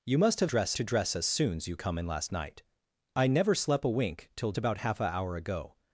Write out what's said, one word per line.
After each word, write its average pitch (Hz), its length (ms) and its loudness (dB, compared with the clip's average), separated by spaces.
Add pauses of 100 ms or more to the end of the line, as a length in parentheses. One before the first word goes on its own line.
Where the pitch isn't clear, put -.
"You 127 120 2
must 214 220 4
have 180 120 2
dress 120 320 0
to 127 100 -2
dress 107 320 0
as 85 100 -2
soon's 90 420 0
you 87 80 -4
come 85 220 -2
in 85 80 -2
last 78 260 -4
night. 82 300 -6 (540)
I 131 100 4
never 180 300 4
slep' 143 300 0
a 127 40 2
wink 110 460 -2
till 110 220 -2
about 110 220 0
half 110 220 -2
a 110 40 2
hour 90 320 -2
ago. 82 380 -6 (180)